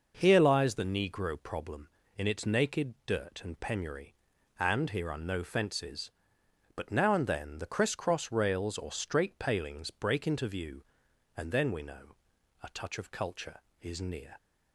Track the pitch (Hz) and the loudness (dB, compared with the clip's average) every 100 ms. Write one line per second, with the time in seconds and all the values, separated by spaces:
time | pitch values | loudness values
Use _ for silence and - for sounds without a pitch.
0 | _ - 180 190 151 139 135 104 95 98 | _ 4 8 10 10 8 4 0 0 0
1 | 98 - 90 76 - 85 76 73 76 _ | 0 -2 -4 -4 -6 -6 -6 -12 -14 _
2 | _ - 101 107 107 110 143 156 135 - | _ -2 -2 0 2 2 2 0 -4 -8
3 | - 87 65 - 92 82 - 110 82 69 | -2 -2 -2 -10 -10 -6 -4 -2 -4 -8
4 | 71 _ _ _ _ - 90 107 156 101 | -14 _ _ _ _ 0 2 2 0 -2
5 | 85 76 85 92 87 117 107 - 85 69 | -4 -4 -2 -2 -2 -2 -2 -4 -8 -10
6 | - _ _ _ _ _ _ - - 104 | -12 _ _ _ _ _ _ -12 -2 2
7 | 208 196 113 76 73 76 - - - - | 4 2 2 -2 -4 -10 -6 0 0 0
8 | - 165 - 113 104 92 104 101 80 - | 0 0 0 2 2 2 0 -4 -8 -8
9 | - 147 196 _ - 104 73 73 78 _ | 0 0 0 _ 0 0 -2 -8 -12 _
10 | 104 143 156 151 117 98 80 67 - _ | 0 0 0 -2 -2 -4 -6 -10 -18 _
11 | _ _ _ - 80 117 147 82 73 71 | _ _ _ -8 -2 0 0 -2 -6 -12
12 | 69 - _ _ _ _ - - - - | -16 -20 _ _ _ _ -14 -10 -8 -8
13 | 98 - 92 - - - _ _ 87 85 | -10 -6 -6 -4 -12 -14 _ _ -10 -6
14 | 92 80 67 - _ _ _ | -4 -6 -10 -20 _ _ _